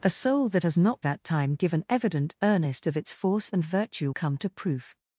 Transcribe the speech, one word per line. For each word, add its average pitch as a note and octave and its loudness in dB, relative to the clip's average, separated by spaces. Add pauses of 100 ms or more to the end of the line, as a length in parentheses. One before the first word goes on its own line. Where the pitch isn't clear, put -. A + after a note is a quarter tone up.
A G3 4
soul C4 2
that F#3 2
has E3 2
not F#3 2
that C#3+ -2
time D3 0
given D#3+ 0
evident E3 0
earnest F3 2
of D3+ -2
its - -4
force G3+ -2
and F3+ 0
virtue E3 -2
come C#3+ -2
to G3 -4
proof. - -4 (220)